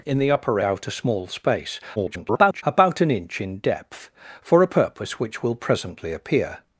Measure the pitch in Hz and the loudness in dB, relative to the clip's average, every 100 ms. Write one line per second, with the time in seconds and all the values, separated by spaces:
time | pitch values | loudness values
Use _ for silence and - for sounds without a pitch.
0 | - 139 139 143 - 104 98 95 - - | -2 0 2 2 2 0 2 -2 -4 -4
1 | 127 104 92 - - 101 - - - - | -2 -2 -6 -2 0 0 -4 -14 -8 -4
2 | 92 90 - 208 202 - - 165 185 - | -4 -6 -4 4 4 4 0 4 2 4
3 | 165 110 80 - 95 95 123 80 - - | 0 0 -4 -8 -8 -2 -2 -2 -8 -20
4 | - _ - - - 170 180 170 90 - | -20 _ -20 -20 4 4 6 2 0 -4
5 | 110 - 113 - 120 120 - 120 92 87 | -12 -6 -6 -4 -4 -4 0 0 -2 -10
6 | 82 80 - 135 76 - _ | -8 -8 0 0 0 -8 _